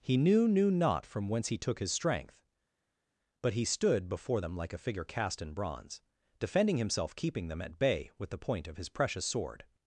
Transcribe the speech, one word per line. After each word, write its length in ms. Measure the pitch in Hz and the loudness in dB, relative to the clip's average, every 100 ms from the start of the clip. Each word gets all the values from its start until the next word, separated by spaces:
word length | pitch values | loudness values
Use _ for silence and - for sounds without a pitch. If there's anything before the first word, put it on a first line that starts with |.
He 140 | - 127 | 2 4
knew 300 | 160 220 233 | 6 6 6
knew 240 | 196 202 | 4 4
not 340 | 180 165 82 | 4 4 2
from 240 | - 110 101 | -2 -6 0
whence 200 | 117 - | -2 0
he 100 | 113 | -2
took 180 | - 120 | -2 -2
his 140 | 95 | -2
strength; 520 | - 170 98 - _ _ _ _ _ _ _ _ _ _ _ | 0 0 -2 -6 _ _ _ _ _ _ _ _ _ _ _
but 100 | 123 | -2
he 100 | 107 | 0
stood 460 | 113 - 214 113 90 | -2 2 2 2 0
before 320 | 92 - 117 | -6 -2 -2
them 160 | 82 | -2
like 180 | 90 85 | -4 -6
a 60 | 87 | -4
figure 280 | - 95 | -4 -6
cast 360 | - - 101 - | -6 -4 -4 -4
in 140 | 78 | -8
bronze, 480 | 78 95 62 - - _ _ _ _ | -4 -4 -6 -12 -18 _ _ _ _
defending 380 | 107 - 214 151 | 0 2 2 2
himself, 400 | 107 - 80 - | 0 -2 -4 -4
keeping 320 | 165 117 85 | -4 -4 -6
them 140 | 80 | -6
at 160 | 90 82 | -8 0
bay 320 | 135 87 71 _ | 2 2 -4 _
with 100 | 101 | -10
the 100 | 92 | -6
point 300 | - 104 82 | -4 -4 -4
of 80 | 78 | -10
his 140 | 85 | -12
precious 340 | - 135 - | -2 -2 -2
sword. 400 | - 120 69 55 - _ | -4 -4 -4 -8 -20 _